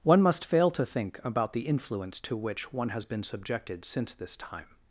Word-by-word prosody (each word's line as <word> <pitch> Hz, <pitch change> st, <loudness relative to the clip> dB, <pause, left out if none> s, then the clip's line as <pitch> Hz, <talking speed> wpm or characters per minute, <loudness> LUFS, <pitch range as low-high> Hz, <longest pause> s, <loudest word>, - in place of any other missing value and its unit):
"One 170 Hz, +5 st, +10 dB
must 180 Hz, -2 st, +5 dB
fail 170 Hz, +1 st, +6 dB
to 135 Hz, -, 0 dB
think 110 Hz, -7 st, -4 dB
about 115 Hz, -3 st, 0 dB
the 120 Hz, +4 st, -3 dB
influence 110 Hz, -10 st, -2 dB
to 120 Hz, -, -3 dB
which 110 Hz, 0 st, -5 dB
one 120 Hz, -2 st, -1 dB
has 115 Hz, -2 st, -4 dB
been 110 Hz, -2 st, -4 dB
subjected 100 Hz, -3 st, -5 dB
since -, -, -1 dB
this -, -, -6 dB
time. -, -, -12 dB
115 Hz, 210 wpm, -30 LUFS, 105-135 Hz, -, One